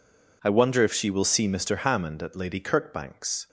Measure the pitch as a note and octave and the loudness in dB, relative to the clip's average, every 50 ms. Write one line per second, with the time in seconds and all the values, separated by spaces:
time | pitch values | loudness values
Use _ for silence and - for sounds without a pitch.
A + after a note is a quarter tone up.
0 | _ _ _ _ _ _ _ _ - G#2 G2+ A2+ B2 C3 B2 B2+ A2+ G2+ - - | _ _ _ _ _ _ _ _ 0 2 4 4 4 4 4 4 2 4 2 -2
1 | - G#2 F#2 G2 G2 - - - A2 G2+ F#2+ F#2 - - G#2 F#2 - C3+ B2+ G#2 | -2 0 0 0 0 2 2 2 0 0 0 -2 -2 -2 -4 0 0 0 0 0
2 | F2 D#2 D#2 D#2 E2+ D#2+ - F#2 F#2 F2+ F2+ G2 - - - D3+ - - - F2+ | -2 -6 -8 -8 -10 -10 -8 -8 -8 -6 -6 -8 -4 0 0 0 0 -2 -10 -10
3 | C#2+ C2 - _ - - - - - _ | -10 -10 -14 _ -10 -10 -8 -10 -10 _